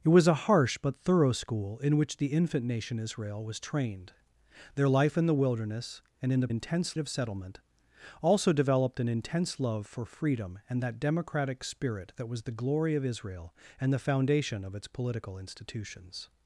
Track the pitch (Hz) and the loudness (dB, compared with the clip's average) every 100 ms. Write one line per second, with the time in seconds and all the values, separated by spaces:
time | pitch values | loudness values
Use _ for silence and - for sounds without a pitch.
0 | 156 175 170 147 - 196 123 - 139 - | 10 8 8 4 4 4 4 0 -4 -2
1 | - 180 135 120 - 110 98 113 143 151 | 2 4 4 2 -4 -4 -4 -2 2 2
2 | 151 - 143 151 170 147 120 117 - 113 | 2 -2 -2 0 0 0 -2 -4 -4 -6
3 | 110 - 104 104 110 110 - 151 123 95 | -6 -8 -8 -8 -8 -10 -6 -4 -4 -6
4 | 92 _ _ _ _ - - - 139 131 | -16 _ _ _ _ -20 -12 0 2 4
5 | 147 175 165 147 135 117 107 110 - - | 4 2 2 2 2 0 -4 -6 -10 -16
6 | _ _ 127 131 127 113 - 170 180 160 | _ _ 0 0 0 -2 -2 -2 -2 -4
7 | 143 - 117 98 92 - _ _ _ _ | -6 -4 -4 -6 -10 -16 _ _ _ _
8 | - - 160 202 - 151 135 131 127 - | -20 -2 4 4 4 4 4 4 2 0
9 | 117 113 - 170 180 - 123 110 104 - | 0 -2 -2 -2 -2 -2 -2 -2 -6 -10
10 | 117 - 160 120 95 95 _ 123 123 113 | -10 -4 -2 0 -4 -10 _ -2 -2 -2
11 | 147 165 160 151 135 127 - - 135 104 | 0 0 -2 -4 -2 -6 -10 -4 -4 -4
12 | 90 - 117 120 117 113 123 151 160 151 | -8 -10 -8 -6 -8 -4 -2 0 0 0
13 | 135 110 104 90 85 _ - - 135 135 | -2 -4 -8 -12 -14 _ -20 -2 0 2
14 | - 135 135 147 - 104 95 101 - - | 2 2 4 2 0 -6 -8 -10 -10 -6
15 | 123 117 104 95 95 - - 113 104 - | -4 -4 -8 -12 -12 -14 -10 -10 -10 -14
16 | 90 - - _ | -16 -16 -16 _